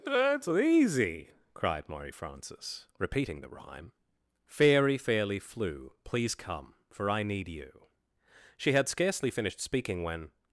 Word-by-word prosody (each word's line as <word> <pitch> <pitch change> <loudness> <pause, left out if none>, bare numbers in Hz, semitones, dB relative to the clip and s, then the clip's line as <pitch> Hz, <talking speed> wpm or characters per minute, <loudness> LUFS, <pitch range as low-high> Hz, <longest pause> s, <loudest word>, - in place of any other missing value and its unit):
"That's 280 0 +2
easy!" 190 - +3 0.2
cried - - -3
Mary 70 -2 -11
Frances, 70 0 -11
repeating 130 - -3
the 65 - -16
rhyme: - - -17 0.6
"Fairy 140 -2 +6
Fairly 105 -6 0
Flew, 65 -2 -7
Please 120 -2 -1
come, 80 -7 -10
for 100 0 -4
I 105 +1 +1
need 100 -3 -5
you." 80 -3 -15 0.7
She - - +2
had 135 -1 +4
scarcely 175 -4 +1
finished 115 -5 -4
speaking 105 -10 -3
when 85 -2 -7
110 Hz, 130 wpm, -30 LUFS, 85-140 Hz, 0.7 s, Fairy